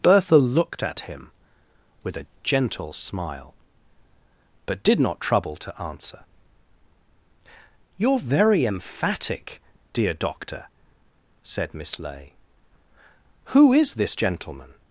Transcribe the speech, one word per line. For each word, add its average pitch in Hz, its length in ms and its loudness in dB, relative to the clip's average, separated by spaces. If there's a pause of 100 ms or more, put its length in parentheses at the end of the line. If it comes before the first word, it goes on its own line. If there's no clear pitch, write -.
Bertha 185 360 6
looked 135 460 2
at 82 180 -6
him - 300 -14 (720)
with 92 140 -6
a 71 80 -10 (180)
gentle 113 500 -2
smile, 73 600 -8 (1080)
but 98 180 -8
did 226 160 4
not 104 200 0
trouble 85 380 0
to - 240 -12
answer. - 440 -10 (1700)
"You're 254 220 2
very 170 460 2
emphatic, - 960 -6 (320)
dear 101 200 0
doctor," - 520 -8 (760)
said - 320 -6
Miss 78 260 -10
Ley. 69 340 -12 (1200)
"Who 269 200 8
is 302 220 4
this 104 200 -2
gentleman?" 71 640 -4 (140)